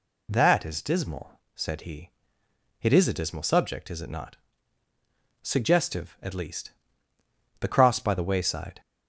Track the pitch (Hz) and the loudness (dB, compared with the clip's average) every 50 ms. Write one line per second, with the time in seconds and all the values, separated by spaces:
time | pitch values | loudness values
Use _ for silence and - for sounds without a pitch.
0 | _ _ _ _ _ - 104 120 143 175 160 98 - 80 80 - - - 165 185 | _ _ _ _ _ -2 2 4 6 6 4 4 0 -6 -8 -6 -2 -2 -2 -2
1 | 147 92 76 - - - _ _ _ _ _ - - - 78 76 - 87 78 73 | -2 -4 -6 -10 -12 -16 _ _ _ _ _ -8 -6 -6 -6 -6 -6 -10 -10 -12
2 | 80 _ _ _ _ _ _ _ _ _ _ _ _ _ _ _ - 113 117 175 | -14 _ _ _ _ _ _ _ _ _ _ _ _ _ _ _ 2 4 6 6
3 | 185 131 - - 82 - - 78 - - - - - - - - - - 87 82 | 4 4 0 -2 -4 -4 -6 -6 -4 0 0 0 0 0 -8 -10 -10 -10 -10 -8
4 | 82 - 73 78 - - - _ _ _ _ _ _ _ _ _ _ _ _ _ | -8 -8 -8 -8 -8 -10 -16 _ _ _ _ _ _ _ _ _ _ _ _ _
5 | _ _ _ _ _ _ _ _ _ - - 135 113 - 175 170 - - - 90 | _ _ _ _ _ _ _ _ _ -2 -2 0 2 4 2 2 2 -2 -6 -8
6 | 82 - - _ - 98 92 92 85 76 - - - - _ _ _ _ _ _ | -8 -8 -16 _ -10 -8 -6 -6 -6 -6 -10 -12 -14 -14 _ _ _ _ _ _
7 | _ _ _ _ _ _ _ _ _ _ _ _ - 95 - - 127 123 113 - | _ _ _ _ _ _ _ _ _ _ _ _ -6 0 6 6 6 6 6 2
8 | - 107 98 90 87 92 98 92 90 - - 78 80 82 - - _ _ _ _ | 0 0 0 0 0 0 0 0 0 -2 -4 -6 -8 -10 -14 -18 _ _ _ _
9 | _ | _